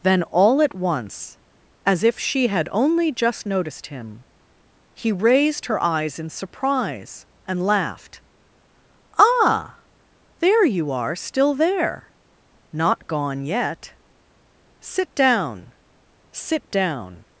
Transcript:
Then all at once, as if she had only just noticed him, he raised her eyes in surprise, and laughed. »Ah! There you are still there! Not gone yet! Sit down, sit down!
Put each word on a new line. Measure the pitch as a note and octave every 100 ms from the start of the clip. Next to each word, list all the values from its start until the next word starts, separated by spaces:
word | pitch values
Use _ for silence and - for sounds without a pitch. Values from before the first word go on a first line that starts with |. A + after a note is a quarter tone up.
Then | F#3+ F#3
all | E3+ E3+ G3+ C#4
at | D4+
once, | F#3 F3+ C#3+ G#2 - - - _ _ _ _
as | - F3+
if | A3 -
she | - C4+ B3
had | F#3+ D3+
only | G3+ C#4+ E4+ E4
just | B3 A#3 -
noticed | G#3 G3 D#3+ - -
him, | C#3 A2+ G#2+ - _ _ _ _ _ _
he | - A3+
raised | F#3 A3+ C4 D4 D4 -
her | A3+
eyes | F3 D#3 D#3 -
in | D#3
surprise, | - F#3+ - C4+ C#4 G3 A#2 F#2+ - - _
and | - F3+
laughed. | F#3+ G#3 D3 - - - _ _ _ _ _ _ _ _ _ -
»Ah! | A4 B4 F4 A2 - - _ _ _ _ _ _
There | F4 A4+
you | E4+ F#3 D3
are | C3 A#2
still | F3 - C4 C#4+
there! | C4+ E4 G4 G3 - - _ _ _ _ _ _
Not | D#3 E3 A3+ -
gone | D3+ C#3+ C3+
yet! | C#3 A3 E3+ D#3+ - - _ _ _ _ _ _ _ _
Sit | - - F#4
down, | - C4 A3+ D3 G2 F2 _ _ _ _ _ _
sit | - - D#4+ _
down! | G3 F#3 C3+ F#2 F2 - _